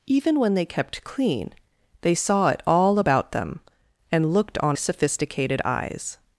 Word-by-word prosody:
Even 280 Hz, +2 st, +2 dB
when 215 Hz, -6 st, +2 dB
they 180 Hz, -2 st, +1 dB
kept -, -, -6 dB
clean 270 Hz, -2 st, -3 dB, 0.5 s
they 170 Hz, 0 st, +2 dB
saw 190 Hz, +2 st, +3 dB
it -, -, -2 dB
all 190 Hz, +4 st, +4 dB
about 140 Hz, -10 st, +2 dB
them, -, -, -5 dB, 0.5 s
and 160 Hz, 0 st, +2 dB
looked 210 Hz, +1 st, +1 dB
on 145 Hz, -1 st, +1 dB
sophisticated 145 Hz, -5 st, -1 dB
eyes. -, -, -4 dB
175 Hz, 150 wpm, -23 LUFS, 150-205 Hz, 0.5 s, all